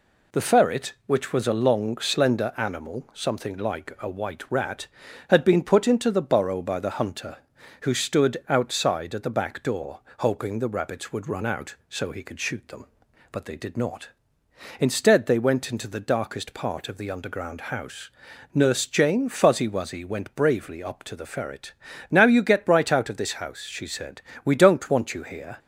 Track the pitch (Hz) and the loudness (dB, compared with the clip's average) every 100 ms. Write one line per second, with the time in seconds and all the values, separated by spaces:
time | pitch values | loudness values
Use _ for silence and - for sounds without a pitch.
0 | _ _ _ 139 - 240 87 104 - - | _ _ _ -4 4 6 6 0 -8 -14
1 | - 135 - 131 117 110 127 110 107 117 | -2 -2 0 0 0 2 4 4 0 -4
2 | - - 135 117 113 - 107 85 78 107 | -2 2 4 4 -2 -2 -4 -4 -10 -12
3 | - - - 107 104 95 107 85 90 - | -12 -6 -6 -4 -8 -6 -4 -6 -12 -10
4 | 104 92 104 85 - 131 95 - - _ | -10 -6 -8 -8 -4 -2 -2 -8 -14 _
5 | - - - 175 - 175 - 208 240 240 | -20 -20 4 6 6 4 4 2 4 2
6 | 240 190 143 117 92 92 90 92 98 - | 2 -2 2 2 2 -2 -4 -4 -4 -4
7 | 104 87 85 - _ _ - - 139 127 | -4 -4 -14 -16 _ _ -20 -8 -4 -2
8 | - 156 139 113 - 135 123 - - 85 | 0 2 2 0 0 0 2 -2 0 -2
9 | 85 107 - 113 90 - - 98 71 - | -6 -8 -4 -2 -4 -6 -4 -4 -8 -14
10 | _ - 117 101 104 107 123 101 80 90 | _ -2 -2 0 -4 -4 -4 -4 -6 -8
11 | - 110 107 92 113 90 - - _ - | -8 -8 -6 -6 -4 -6 -8 -18 _ -8
12 | 92 82 - 85 - 110 - 69 - _ | -6 -8 -14 -10 -8 -8 -12 -18 -20 _
13 | _ _ _ 101 - 80 101 113 120 - | _ _ _ -10 -10 -10 -8 -4 -6 -6
14 | - _ _ _ _ _ - - 135 - | -18 _ _ _ _ _ -20 -2 0 4
15 | 214 202 117 117 123 131 - 117 107 107 | 6 6 4 2 2 0 -2 -8 -6 -8
16 | 104 117 107 104 - - 120 80 - 98 | -2 -2 -2 -8 -12 -8 -6 -6 -10 -10
17 | 101 92 98 95 85 85 - 113 67 - | -8 -8 -10 -10 -10 -10 -10 -10 -10 -16
18 | - _ - - - 143 135 123 - - | -20 _ -20 -20 -6 2 4 2 0 2
19 | 147 214 269 - 165 127 120 101 87 87 | 4 2 -2 4 4 6 -2 -4 -6 -10
20 | 90 104 - - 151 110 - 82 90 - | -6 -6 -6 0 0 0 -6 -10 -10 -12
21 | - 95 80 - 73 69 - _ - - | -16 -14 -10 -8 -10 -12 -18 _ -20 -18
22 | - 165 233 240 220 202 - 165 156 143 | 2 6 8 6 4 2 6 4 6 2
23 | 120 104 98 - 76 - - - 90 - | 0 -6 -6 -6 -10 -12 -14 -10 -10 -8
24 | 71 - - - - 139 185 160 - 135 | -10 -14 -20 -6 -2 6 6 6 0 0
25 | 110 - 73 80 71 - | 0 -8 -10 -12 -12 -16